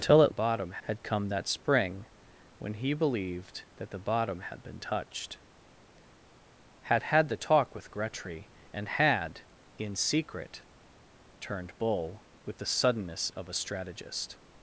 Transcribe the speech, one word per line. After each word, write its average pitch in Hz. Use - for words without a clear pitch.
Till 151
at -
bottom 110
had 104
come 101
that 98
spring 101
when 107
he 127
believed 101
that 107
the 98
bottom 101
had -
been 85
touched, -
had 117
had 156
the 110
talk -
with -
Gretry, 98
and 104
had, 110
in 104
secret, -
"turned 90
Bull," 98
with -
the 107
suddenness 104
of 92
a 92
strategist. -